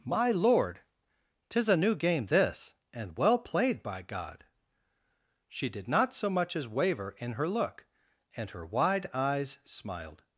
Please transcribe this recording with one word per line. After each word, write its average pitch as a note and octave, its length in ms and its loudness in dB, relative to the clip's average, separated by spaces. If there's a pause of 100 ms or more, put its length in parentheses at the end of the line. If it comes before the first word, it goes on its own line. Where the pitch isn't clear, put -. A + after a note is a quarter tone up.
"'My A#3 280 2
lord!' F3 500 4 (680)
'Tis A#3 180 2
a G#3 100 6
new F#3+ 180 4
game D#3 320 0
this, D3 480 2 (180)
and F#2+ 240 -8
well G#3 220 4
played, A#3+ 440 0
by F#2 200 -6
God!" F2+ 420 -8 (1000)
She - 220 -6
did G2 180 -8
not G3+ 280 2
so G#3 140 -2
much F3+ 260 -2
as C#3 140 -4
waver A2+ 500 -2
in A#2+ 140 -6
her C#3 160 -2
look, - 380 -4 (500)
and G#2+ 140 -8
her F2 140 -10
wide D#3+ 480 0
eyes C#3 520 -2
smiled. E2 580 -10 (140)